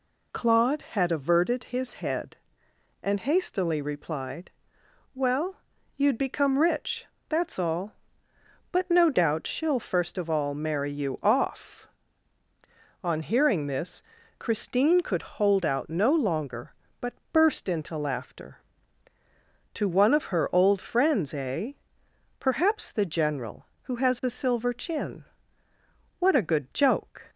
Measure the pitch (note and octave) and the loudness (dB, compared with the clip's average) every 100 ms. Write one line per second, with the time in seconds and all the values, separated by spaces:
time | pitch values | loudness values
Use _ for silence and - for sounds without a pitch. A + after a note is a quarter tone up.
0 | _ _ _ - A#3 A3+ A#3+ D4 - G#3 | _ _ _ -4 2 4 2 -2 -4 -2
1 | F3 D#3+ C3+ E3+ F3 B3 - B3 B3+ - | 0 0 2 2 4 -2 -4 -6 -6 -6
2 | D#3+ C3 - - _ _ _ _ _ _ | -4 -4 -6 -16 _ _ _ _ _ _
3 | - G3+ C4 F4 - - E3+ D#3 C#3+ D3 | -4 -2 0 0 0 -2 0 0 -2 -6
4 | - D3 C3 C#3+ F3+ _ _ _ _ _ | -6 -6 -4 -8 -12 _ _ _ _ _
5 | _ B3+ B3+ C4 F4+ - _ _ _ - | _ -2 0 0 -2 -8 _ _ _ 0
6 | C#4+ A#3 C4 - C#4 C4+ E4 - - - | 0 2 -4 0 0 2 2 0 -4 -10
7 | - _ _ D#4 F4 - E3+ E3 G3+ _ | -12 _ _ -2 -2 -2 -2 -2 -4 _
8 | _ _ _ _ _ _ _ F4+ - F4 | _ _ _ _ _ _ _ -2 2 4
9 | E4+ A3+ D#3+ D#3 - - D#4+ C4 - F3+ | 4 4 2 0 -4 -4 0 0 0 -2
10 | E3+ - D#3+ D#3 C#3+ C#3+ D#3 D3 C#3+ C#3+ | 0 -4 -2 0 0 -2 -2 -2 -2 -2
11 | C#3 - G3+ C4+ - - - - - _ | -4 0 2 2 0 -4 -20 -20 -20 _
12 | _ _ _ _ _ _ _ _ _ _ | _ _ _ _ _ _ _ _ _ _
13 | F3 D#3+ C#3+ A#3 D4 F3+ C#3+ C3+ F3+ - | -4 -4 0 2 2 2 0 -2 -4 -10
14 | _ - _ _ - A3 - B3 D4 F4+ | _ -20 _ _ -2 -2 0 2 4 2
15 | - F3 - - G3+ G3 F3 C3+ - E3 | 2 -4 -4 0 2 2 2 -2 -2 0
16 | A3+ D#4+ A3 D#3+ C#3+ A#2 C#3 _ _ _ | 2 2 2 0 -4 -8 -10 _ _ _
17 | A#3+ _ _ D#4+ D#4+ - - E3+ - D#3 | -8 _ _ 4 4 2 -2 -2 -4 -4
18 | D3 B2+ - - C3+ C3+ _ _ _ _ | -2 -4 -6 -16 -16 -18 _ _ _ _
19 | _ _ _ _ _ _ _ - G3+ E3+ | _ _ _ _ _ _ _ -4 0 4
20 | G#3 D4 - F3 D3 F3+ F#3+ G3 - A#3 | 4 4 0 0 2 4 4 2 0 2
21 | D4+ C4 D3 D3 C3 C#3 A#3 - _ _ | 2 2 -2 -4 -4 -4 -4 -10 _ _
22 | _ _ _ _ C4 A#3+ F#4 A4+ - - | _ _ _ _ -2 0 0 0 -6 -4
23 | F#3+ E3 D3+ C#3+ A#2 - _ _ - A#3+ | -2 0 0 -2 -6 -10 _ _ -8 -2
24 | C4 B3+ B3+ - C4 A#3+ A#3+ A#3+ - D#4+ | 0 0 -4 -2 -2 0 -2 -4 -6 -4
25 | D#3 C3+ - _ _ _ _ _ _ _ | -4 -8 -16 _ _ _ _ _ _ _
26 | _ _ F#4 D4+ D#3+ D#3 C3 - C#4 G#3 | _ _ 2 2 2 -2 -2 0 2 2
27 | - - - | -4 -20 -20